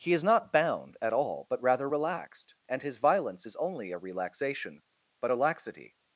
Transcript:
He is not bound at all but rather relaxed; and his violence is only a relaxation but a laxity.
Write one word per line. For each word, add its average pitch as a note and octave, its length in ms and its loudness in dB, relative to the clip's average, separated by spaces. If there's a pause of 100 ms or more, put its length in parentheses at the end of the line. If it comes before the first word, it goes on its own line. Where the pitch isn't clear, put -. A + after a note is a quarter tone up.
He F3 120 2
is E3 100 2
not G#3+ 280 4
bound B2+ 480 2
at A2+ 140 0
all A2+ 340 0
but A#2+ 140 -2
rather B2+ 260 4
relaxed; D3 680 -4 (140)
and C3 120 -4
his C3+ 180 -8
violence C#3+ 460 2
is A2 120 -12
only C3+ 340 -4
a F2 80 -4
relaxation F#2 840 -6 (380)
but B2 120 0
a B2+ 40 4
laxity. A#2+ 640 -2 (200)